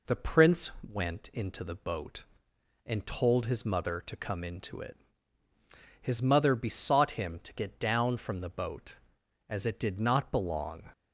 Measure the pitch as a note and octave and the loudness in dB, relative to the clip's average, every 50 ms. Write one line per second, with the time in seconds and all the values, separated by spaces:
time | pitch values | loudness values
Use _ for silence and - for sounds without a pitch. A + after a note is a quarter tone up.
0 | _ - - - - - - D#3+ D#3+ E3 F3 - - - - - - - G#2 G2+ | _ -4 -4 -4 -4 2 6 8 8 8 8 4 0 0 -2 -8 -12 -6 -4 -2
1 | F2+ E2+ E2+ - - - - - G2+ F#2 - - F#2 E2+ E2+ - _ F2 E2+ D#2 | -2 -2 -2 -6 -12 -10 -8 -6 -6 -6 -6 -6 -6 -6 -8 -8 _ -6 -6 -6
2 | D2 - - - - _ - _ _ _ _ _ _ _ _ _ _ - A#2 G#2 | -8 -10 -14 -16 -18 _ -20 _ _ _ _ _ _ _ _ _ _ -4 -4 -4
3 | - - - - B2+ A#2+ A#2+ B2 A2+ A#2 B2 A2+ - A2 F#2+ F2 F2 F2 E2+ E2+ | -4 -6 -4 2 4 4 4 4 2 0 -2 0 0 0 0 0 0 -2 -4 -4
4 | - - - - - - G2 F2 F2 F2 F2 F#2 - - - - - - - _ | -6 -8 -10 -8 -6 -6 -6 -4 -6 -8 -8 -8 -10 -10 -10 -10 -10 -12 -14 _
5 | _ _ _ _ _ _ _ _ _ _ _ _ _ _ - - - - - _ | _ _ _ _ _ _ _ _ _ _ _ _ _ _ -20 -20 -20 -20 -20 _
6 | - - B2 A2+ B2+ C3 C#3 D3 D3 C#3+ C3 A#2 B2 A2 - - - - C#3+ C#3 | -4 -2 0 2 4 6 6 6 6 4 2 2 0 0 0 0 2 4 4 4
7 | D3 - - - G2 E2+ E2 F2 - - - - G#2+ F#2+ - _ A2+ G#2+ A2+ A#2 | 4 2 0 -6 -6 -6 -6 -10 -12 -12 -8 -6 -8 -8 -4 _ 0 2 2 2
8 | A#2+ B2 B2 A2+ - - G2+ F2+ F2+ F2 - - F2+ E2+ D#2 - - - - - | 2 2 0 -2 -4 -6 -6 -4 -6 -8 -6 -6 -6 -6 -6 -10 -14 -18 -20 -20
9 | _ _ _ _ _ _ _ _ _ - G#2+ G2 G#2 A#2 G#2+ _ - G#2+ F#2 G2 | _ _ _ _ _ _ _ _ _ -6 -4 -2 -2 -2 -2 _ -2 -2 0 0
10 | A2 A#2 B2 C#3+ - - - A#2+ F#2+ F2 D#2+ D2+ D2 D#2+ D#2+ D2+ - - - _ | 0 2 2 2 0 0 -2 -2 0 0 -2 -2 -4 -4 -8 -12 -16 -20 -20 _
11 | _ _ | _ _